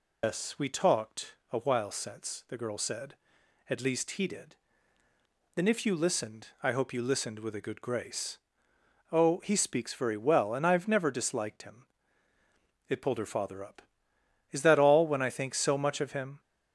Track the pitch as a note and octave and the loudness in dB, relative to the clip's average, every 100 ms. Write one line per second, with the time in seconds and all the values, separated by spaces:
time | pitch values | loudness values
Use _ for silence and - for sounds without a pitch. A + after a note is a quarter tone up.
0 | _ _ A2+ - - - C#3 - F#3 A#2 | _ _ -4 -2 -10 -6 -6 2 4 4
1 | A2 - - - _ A#2+ C#3+ B2 G2+ - | 0 -12 -14 -18 _ -4 0 0 -2 -8
2 | - G#2 - - _ A#2+ A#2 G#2 - A2+ | -10 -12 -12 -12 _ -8 -8 -6 -6 -6
3 | C#3 - _ _ _ _ - A#2 C3 B2 | -10 -18 _ _ _ _ -8 -2 -2 -2
4 | - - F#3+ G2 - - _ _ _ _ | -6 -4 -6 -6 -16 -20 _ _ _ _
5 | _ _ _ _ _ - F#3 A3+ A3+ E3+ | _ _ _ _ _ 0 2 2 0 0
6 | F3 - A2+ A2 - _ C3+ B2 B2+ B2 | 0 0 -6 -12 -20 _ -2 0 -2 -2
7 | B2 C3+ B2 G#2+ A2 G#2 G#2 G#2+ - A#2+ | -2 -2 -2 -8 -8 -8 -8 -8 -4 -6
8 | G2 - - - _ _ _ _ _ _ | -6 -8 -10 -12 _ _ _ _ _ _
9 | _ E3 E3 F3+ - G#3 - B2 A#2 - | _ 4 4 2 0 0 0 -2 -4 -4
10 | B2 G#2+ A#2+ D#3+ G#2 B2 E3+ F3+ G3+ G#3+ | -2 0 4 4 4 0 2 2 2 0
11 | D#3+ B2+ - B2 G#2+ _ G2+ G#2+ _ _ | 0 -2 -4 -4 -6 _ -20 -20 _ _
12 | _ _ _ _ _ _ _ _ _ C3 | _ _ _ _ _ _ _ _ _ -2
13 | C#3+ A2 G#2 A2+ G2 F#2+ G2+ - _ _ | -2 -2 -2 -4 -4 -8 -14 -16 _ _
14 | _ _ _ _ _ C#3 D#3+ D3 C#3+ D3+ | _ _ _ _ _ 2 6 8 10 8
15 | E3 C#3 B2+ - C3 - - C#3+ C#3+ - | 6 0 -2 -4 -6 -2 0 2 0 -2
16 | C#3+ C#3+ C3 C#3+ _ _ _ | -6 -6 -8 -14 _ _ _